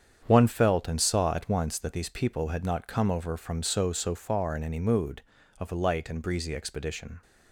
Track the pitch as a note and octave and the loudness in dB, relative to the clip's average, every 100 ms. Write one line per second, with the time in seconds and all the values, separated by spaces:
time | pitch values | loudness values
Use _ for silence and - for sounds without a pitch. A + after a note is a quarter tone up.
0 | _ _ - A#2 A#2+ - A2+ F#2 - D#2+ | _ _ 6 8 8 4 4 4 0 -2
1 | - G#2 E2+ E2 - G2 D#2+ - F2 F2 | 2 2 2 0 0 0 0 -4 -6 -6
2 | E2 - B2 E2 D#2+ E2 F2+ E2 - - | -8 -4 -2 -2 -2 -2 -2 -2 -2 0
3 | G#2+ F2 F2 D#2+ - E2 E2 - F#2 E2+ | 0 0 -2 -6 -4 -4 -2 0 0 0
4 | - E2+ - G#2+ F2 D#2 D#2+ D#2+ F#2+ A2+ | -4 -4 -2 -2 0 -2 -4 -2 2 2
5 | C#2+ - _ _ _ - F2+ F2 F2+ E2 | 0 -8 _ _ _ -12 -6 0 0 0
6 | - D#2+ F2+ F2 D#2+ C#2+ - D2+ D#2 - | -4 -6 -2 -4 -4 -6 -8 -6 -8 -8
7 | - E2+ _ _ _ | -12 -16 _ _ _